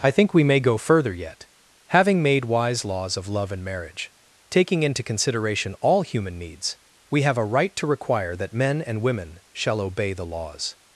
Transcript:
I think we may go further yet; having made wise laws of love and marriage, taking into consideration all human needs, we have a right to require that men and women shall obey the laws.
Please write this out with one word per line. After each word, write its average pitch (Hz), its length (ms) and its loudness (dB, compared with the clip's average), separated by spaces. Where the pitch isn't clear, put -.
I 135 60 4
think 196 240 4
we 165 100 8
may 139 160 6
go 123 200 2
further 151 340 2
yet; 85 320 -12
having 190 340 4
made 139 220 4
wise 117 380 0
laws 92 340 -4
of 95 100 -8
love 101 240 -4
and 92 120 -8
marriage, 90 480 -10
taking 180 320 2
into 139 220 -2
consideration 107 760 -2
all 175 220 2
human 95 380 -4
needs, 80 400 -10
we 143 100 2
have 135 160 2
a 113 80 0
right 135 300 0
to - 100 -4
require 110 500 0
that 95 180 -8
men 135 280 0
and 110 220 -4
women 92 380 -2
shall 110 260 -2
obey 98 340 -2
the 90 120 -8
laws. 82 500 -8